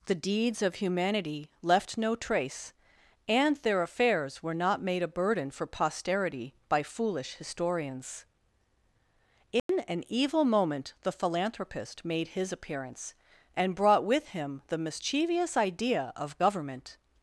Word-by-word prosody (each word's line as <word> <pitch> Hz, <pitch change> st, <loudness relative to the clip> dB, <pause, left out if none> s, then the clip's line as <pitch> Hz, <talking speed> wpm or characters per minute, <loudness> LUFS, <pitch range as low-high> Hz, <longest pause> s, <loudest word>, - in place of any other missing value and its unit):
The 195 Hz, -, +2 dB
deeds 215 Hz, +6 st, 0 dB
of 190 Hz, -3 st, +2 dB
humanity 180 Hz, -5 st, -1 dB
left 180 Hz, +7 st, +3 dB
no 225 Hz, 0 st, +1 dB
trace, -, -, -3 dB, 0.5 s
and 275 Hz, +7 st, +5 dB
their 215 Hz, -10 st, +2 dB
affairs 170 Hz, -, +1 dB
were 165 Hz, 0 st, -4 dB
not 180 Hz, +4 st, +2 dB
made 180 Hz, -2 st, -1 dB
a -, -, +1 dB
burden 175 Hz, -3 st, 0 dB
for 160 Hz, +4 st, -6 dB
posterity 155 Hz, -5 st, -1 dB
by 150 Hz, -1 st, +4 dB
foolish 190 Hz, -, -4 dB
historians. 165 Hz, -6 st, -4 dB, 1.3 s
In 345 Hz, -, +1 dB
an 170 Hz, -, -5 dB
evil 285 Hz, +6 st, +3 dB
moment 185 Hz, -, +2 dB
the 185 Hz, -, -1 dB
Philanthropist 185 Hz, +3 st, -3 dB
made 165 Hz, -1 st, -2 dB
his 185 Hz, +2 st, -3 dB
appearance, 140 Hz, -7 st, -8 dB, 0.4 s
and 185 Hz, 0 st, +1 dB
brought 205 Hz, +2 st, +7 dB
with 285 Hz, +8 st, +2 dB
him 140 Hz, -6 st, -7 dB
the 165 Hz, -, -2 dB
mischievous 315 Hz, -, 0 dB
idea 225 Hz, +2 st, +1 dB
of 145 Hz, +1 st, -8 dB
Government. 150 Hz, -9 st, 0 dB
180 Hz, 130 wpm, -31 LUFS, 160-220 Hz, 1.3 s, brought